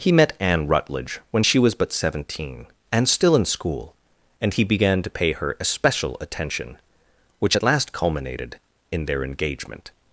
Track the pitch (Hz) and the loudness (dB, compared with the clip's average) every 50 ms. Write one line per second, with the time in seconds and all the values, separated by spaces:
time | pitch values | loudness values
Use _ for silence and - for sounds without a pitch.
0 | - 185 175 160 156 - - _ 98 92 87 80 76 71 78 73 - - 69 65 | 4 6 6 6 6 4 2 _ 0 0 2 2 2 2 2 2 2 -2 -8 -8
1 | 65 65 - - _ _ - 110 110 - - 131 123 117 110 _ 90 - - - | -6 -8 -12 -14 _ _ 0 0 2 4 4 4 4 4 4 _ -4 -2 -2 -4
2 | - 80 78 76 71 - - - 78 67 64 60 60 - _ _ _ _ - 117 | -2 -2 -4 -4 -8 -8 -10 -10 -10 -10 -10 -14 -16 -20 _ _ _ _ 0 2
3 | 127 - - - - 175 165 131 92 - - - - 87 76 60 53 - _ _ | 2 2 2 4 4 6 6 6 4 2 -2 -4 -4 -4 -4 -4 -8 -12 _ _
4 | _ _ _ _ _ _ _ _ 120 107 - - 110 98 110 98 104 98 95 92 | _ _ _ _ _ _ _ _ -2 0 2 2 2 2 4 4 4 4 4 2
5 | 85 - _ - 90 82 76 - - 71 - _ - - - - - 143 - - | 0 -4 _ 0 0 0 0 -2 -4 -6 -4 _ -4 -4 -2 0 0 0 0 0
6 | - 71 64 - - - - - 80 73 - - 64 60 - - _ _ _ _ | -4 -6 -6 -8 -12 -12 -8 -8 -6 -6 -6 -8 -10 -12 -14 -20 _ _ _ _
7 | _ _ _ _ _ _ _ _ 104 101 - 104 107 120 147 143 - - - - | _ _ _ _ _ _ _ _ 0 0 0 2 2 2 2 0 -2 -6 -6 -2
8 | - 87 78 73 67 64 64 - 67 62 - - _ _ _ _ _ _ - 82 | -2 -2 -2 -2 -6 -8 -8 -8 -10 -12 -12 -20 _ _ _ _ _ _ -6 -4
9 | 76 69 71 69 65 67 69 69 78 76 69 64 - - 52 50 _ - _ _ | -2 -2 -4 -4 -4 -6 -6 -4 -4 -6 -4 -8 -12 -14 -14 -16 _ -20 _ _
10 | _ _ | _ _